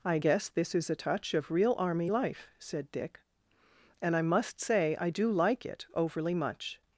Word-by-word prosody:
"I 170 -4 +2
guess 165 +8 +3
this 170 +2 -2
is 170 -2 +1
a 160 - +1
touch 195 +7 -2
of 155 0 0
real 205 +9 +4
army 175 0 0
life," 230 +6 -1
said - - -7
Dick. - - -7 0.8
"And 170 -2 +2
I 165 - +3
must 180 +8 +1
say 165 -9 +3
I 175 - 0
do 205 +7 +1
like 215 +6 +3
it - - -9
overly 165 +1 -1
much." 140 -9 -4
170 Hz, 190 wpm, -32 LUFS, 165-200 Hz, 0.8 s, real